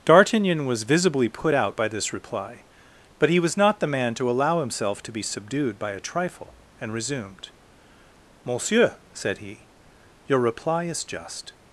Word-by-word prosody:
D'Artagnan 185 -2 +7
was 120 -4 -1
visibly 145 - +3
put 155 +6 0
out 120 -8 +2
by 110 -2 0
this 110 -2 -3
reply; - - -8 0.6
but 150 - +5
he 175 +1 +5
was 170 +1 0
not 210 +1 +5
the - - 0
man 125 -5 -1
to 125 +1 -1
allow 145 +7 +2
himself 100 -6 -3
to - - -11
be 110 -2 -6
subdued 115 +3 -4
by 105 0 -5
a 100 - -8
trifle, 175 - -6 0.2
and 115 -4 -8
resumed: 115 -4 -6 1.0
"Monsieur," 125 - +2
said - - -4
he, - - -16 0.6
"your 135 -2 +3
reply 160 +8 -1
is 165 -2 -3
just. - - -10
135 Hz, 165 wpm, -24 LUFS, 115-170 Hz, 1.0 s, D'Artagnan